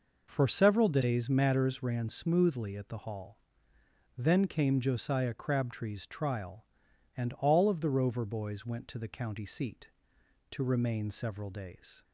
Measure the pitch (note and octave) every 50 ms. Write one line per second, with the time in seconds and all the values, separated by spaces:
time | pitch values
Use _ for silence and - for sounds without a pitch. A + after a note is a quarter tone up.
0 | _ _ _ _ _ - - - C#3 B2+ - - F#3+ G#3 G3+ A3+ A3+ G3 C#3 C3+
1 | B2 B2 A#2+ A#2+ A#2 A#2+ C3+ C3+ C#3 C3+ C3 C3+ C3 C3 C3 - B2+ B2 A#2+ A#2
2 | A#2 A2+ - - - E3+ E3+ F3+ F3+ F3 C3+ B2 A2+ G2+ G2 G2+ G2+ _ A2+ G#2+
3 | - A2 G#2 G2 F#2 G2+ G#2 _ _ _ _ _ _ _ _ _ _ _ _ _
4 | _ _ _ - B2 D3+ F3 F#3+ G3 - - D#3+ D3 C3+ C3+ C3+ A#2 C3 B2+ A#2
5 | - - C#3 C3 C3 B2 A2+ - - - C#3+ C3+ C3 A#2+ - - B2 A2 G#2 G2
6 | - _ - - D#3 C#3+ C3 A2 F#2+ F2+ F#2 A2 _ _ _ _ _ _ _ _
7 | _ _ _ - B2 A#2+ - - C#3 C#3+ D3+ E3+ F#3+ G#3+ G3 D#3+ D3+ D#3 C3 C3+
8 | C3 B2+ A#2 B2 A2+ G2+ A#2 A2 G#2+ G#2 G#2 G2 - A#2+ A#2 A#2 - - - A#2
9 | A2+ G#2+ - - B2 A2 G#2 A2+ G#2 - - - D3 A2 - _ - - _ _
10 | _ _ _ _ _ _ _ _ _ _ - - C3+ B2 B2+ A#2+ A#2+ A#2+ A2+ A2
11 | G#2 G#2+ - - - A2+ G2 G#2 G#2 G2+ F2+ G#2 F#2+ F2+ - - - - - -
12 | _ _